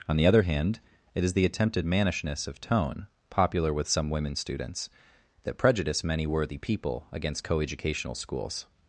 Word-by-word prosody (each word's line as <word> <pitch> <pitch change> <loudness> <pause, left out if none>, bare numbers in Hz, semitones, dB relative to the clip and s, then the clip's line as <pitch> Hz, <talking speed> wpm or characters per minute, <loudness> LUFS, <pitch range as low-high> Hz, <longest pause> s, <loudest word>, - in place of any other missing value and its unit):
On 75 - +1
the 80 - +5
other 110 +5 +9
hand 85 +5 0 0.3
it 90 - -1
is 90 0 +2
the 95 0 +5
attempted 100 -1 +1
mannishness 85 -5 0
of 70 0 -10
tone - - 0 0.2
popular 80 -4 +2
with 75 0 -2
some 75 -1 +2
women 75 -2 -2
students 70 +1 -5 0.5
that - - -6
prejudice 75 0 +3
many 80 -1 -1
worthy 75 -2 -1
people 105 +8 -4
against - - -4
coeducational 75 -4 -2
schools. - - -5
80 Hz, 160 wpm, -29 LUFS, 75-90 Hz, 0.5 s, other